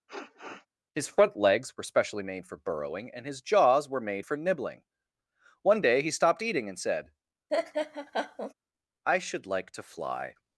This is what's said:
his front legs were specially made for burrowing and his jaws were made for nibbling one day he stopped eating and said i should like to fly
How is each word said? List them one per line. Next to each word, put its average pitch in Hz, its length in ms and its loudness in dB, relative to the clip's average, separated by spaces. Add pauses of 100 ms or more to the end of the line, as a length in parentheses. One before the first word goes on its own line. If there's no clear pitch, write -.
(960)
his 151 120 -4
front - 300 4
legs 104 400 4
were - 60 -10
specially 107 400 0
made 95 240 -10
for 92 100 -14
burrowing 80 580 -6
and 120 100 -14
his 135 160 -10
jaws 143 480 4
were 131 120 -4
made 101 260 -6
for 147 140 -6
nibbling 147 460 -4 (800)
one 202 200 4
day 131 200 4
he 156 100 -4
stopped 170 300 2
eating 160 280 -2
and 90 100 -12
said 80 320 -4 (1900)
i 170 140 2
should 180 260 -8
like 95 280 -4
to 107 100 -14
fly 65 520 -8 (240)